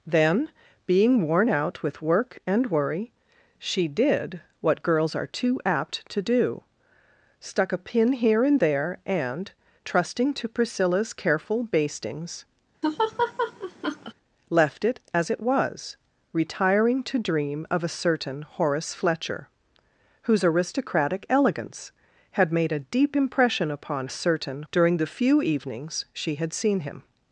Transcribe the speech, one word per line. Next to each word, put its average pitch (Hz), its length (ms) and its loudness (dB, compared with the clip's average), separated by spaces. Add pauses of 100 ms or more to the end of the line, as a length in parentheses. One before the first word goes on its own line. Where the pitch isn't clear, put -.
Then, 165 440 2 (360)
being 208 420 4
worn 180 220 2
out 160 340 -2
with - 180 -6
work 170 460 -2
and 214 240 0
worry, 156 420 -2 (460)
she - 280 -2
did, 156 540 0 (180)
what 156 240 0
girls 160 320 0
are 147 120 -4
too 247 380 -2
apt 156 440 -2
to 208 120 -4
do, 196 420 0 (760)
stuck - 320 -2
a 190 60 0
pin 226 360 0
here 226 300 2
and 285 160 4
there, 156 460 0
and, 160 460 -2 (340)
trusting 240 500 0
to - 120 -6
Priscilla's 208 680 0
careful 190 500 0
bastings, 151 800 -4 (2000)
left 165 360 0
it 247 160 -2 (120)
as 170 180 -2
it - 100 -4
was, 220 560 -2 (360)
retiring 202 680 2
to - 160 -4
dream 151 520 -2
of 170 120 0
a 170 60 -4
certain 151 540 -2
Horace 151 500 -2
Fletcher, - 560 -4 (760)
whose 214 220 2
aristocratic 175 840 0
elegance 190 640 0 (400)
had 175 200 2
made 165 200 0
a 151 80 -4
deep 285 360 0
impression 254 540 2
upon 139 400 -6
certain 151 600 -2
during 175 260 4
the 156 100 0
few 277 340 2
evenings 143 720 -4
she - 220 -4
had 160 180 -4
seen 202 280 0
him. - 220 -10 (280)